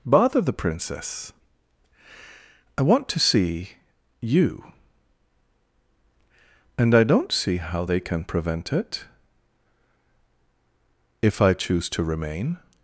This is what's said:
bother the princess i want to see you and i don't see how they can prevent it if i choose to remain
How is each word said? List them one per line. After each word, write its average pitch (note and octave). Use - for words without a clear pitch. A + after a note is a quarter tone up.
bother G#3+
the D3
princess -
i -
want F3+
to -
see F2
you A#2+
and A#2
i A2+
don't G3+
see -
how F2
they F2+
can E2
prevent E2
it -
if A2
i F#2+
choose F2
to -
remain D#2+